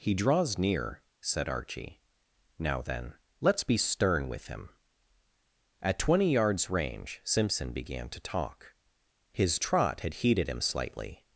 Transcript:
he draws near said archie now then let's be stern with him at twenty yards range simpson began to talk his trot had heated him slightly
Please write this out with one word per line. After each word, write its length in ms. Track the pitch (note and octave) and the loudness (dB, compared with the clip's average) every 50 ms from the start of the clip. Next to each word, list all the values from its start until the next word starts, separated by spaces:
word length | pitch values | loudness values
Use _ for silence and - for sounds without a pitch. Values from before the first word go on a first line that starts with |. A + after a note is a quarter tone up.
| - | 2
he 120 | G#2+ G2 | 0 0
draws 420 | F#2 G2+ B2 D3 F3+ F3 B2+ G2 | 2 4 4 4 4 2 0 0
near 460 | F2+ F#2 G2 F#2+ D2 A#1 A1 - - _ _ _ _ | 0 2 2 2 0 -2 -4 -8 -12 _ _ _ _
said 280 | - - - D#2+ C#2+ | -6 -4 -2 -2 -2
archie 540 | D2 C2+ A#1+ - - - - - - - _ _ _ _ _ _ _ _ _ _ _ _ | -2 -2 -4 -6 -8 -10 -10 -10 -12 -14 _ _ _ _ _ _ _ _ _ _ _ _
now 240 | - D#2+ D2+ C#2 B1+ | -4 -2 -2 -2 -2
then 320 | B1 - B1 A#1+ A#1+ A#1+ - _ _ _ _ _ | -2 -4 -6 -6 -8 -10 -12 _ _ _ _ _
let's 240 | - F3 G3+ - - | 2 2 2 2 2
be 140 | - B2 | 2 2
stern 520 | G#2+ - - - _ G#2+ F#2+ F2 D2+ C2+ B1+ | 2 2 -2 0 _ 2 4 4 2 0 -2
with 180 | A#1+ - - | -6 -8 -8
him 240 | - A1 G#1 G1+ - _ _ _ _ _ _ _ _ _ _ _ _ _ _ _ _ _ _ _ _ _ _ - | -10 -10 -10 -12 -16 _ _ _ _ _ _ _ _ _ _ _ _ _ _ _ _ _ _ _ _ _ _ -2
at 160 | F#2 F#2+ - | -2 0 0
twenty 320 | - - E3 F#3+ G3+ F3+ | 2 4 4 4 4 4
yards 400 | C#3 A#2 A2 G#2+ G2+ F#2 - - | 4 4 4 2 2 0 0 0
range 480 | F#2 F2 D2+ B1+ A#1 G1+ G1+ - - - _ | 0 0 0 -2 -4 -8 -10 -12 -14 -12 _
simpson 480 | - - A2 G#2+ G2+ - - - B1+ B1 | 0 2 2 2 2 0 -2 -4 -4 -4
began 360 | C2 B1+ - C2+ B1 A#1+ A#1+ | -6 -6 -6 -8 -8 -8 -8
to 100 | - - | -10 -12
talk 540 | _ - - F#2 C#2+ A1+ - _ - - _ _ _ _ _ _ _ _ _ _ _ _ _ | _ -4 -2 -2 -2 -4 -6 _ -20 -20 _ _ _ _ _ _ _ _ _ _ _ _ _
his 260 | - G2+ F2 - - | 0 2 2 2 -2
trot 420 | - - - F3+ B2+ D2+ - - - | 0 2 2 4 4 2 0 -2 -6
had 80 | E2+ - - | -6 -4 0
heated 300 | - A#2+ A#2 F#2+ D#2+ - | 2 4 4 4 2 -2
him 100 | B1 A#1+ | -2 -2
slightly 640 | - - - C2+ B1 - - A1 G#1+ G#1+ - - _ _ _ | -4 -2 -2 -2 -4 -4 -6 -8 -10 -10 -10 -16 _ _ _